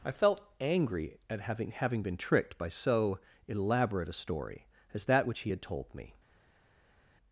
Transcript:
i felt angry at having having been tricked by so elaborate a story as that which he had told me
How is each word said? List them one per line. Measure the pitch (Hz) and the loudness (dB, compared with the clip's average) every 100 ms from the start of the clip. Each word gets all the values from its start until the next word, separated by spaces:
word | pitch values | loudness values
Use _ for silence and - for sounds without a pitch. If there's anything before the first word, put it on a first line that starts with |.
i | - | -6
felt | - 208 196 - _ | 2 4 2 -8 _
angry | 135 180 139 90 76 - - | 0 2 2 0 -4 -10 -8
at | 107 | -6
having | 107 110 98 | -4 -4 -4
having | - 123 117 | -2 -2 0
been | 95 90 | -2 -4
tricked | - 143 - - | 4 2 2 -8
by | 85 | -6
so | - 139 113 107 92 - _ - | -2 2 4 2 -2 -10 _ -8
elaborate | 104 98 123 120 98 80 | -2 2 2 2 0 -4
a | |
story | - - 80 57 50 - _ _ | -6 -4 -4 -4 -10 -18 _ _
as | 104 - | -6 2
that | 131 127 | 4 4
which | 113 | -4
he | 110 | -4
had | 92 | -4
told | - 80 65 | -4 -6 -6
me | - - - _ _ _ _ _ _ _ _ _ _ _ | -12 -14 -18 _ _ _ _ _ _ _ _ _ _ _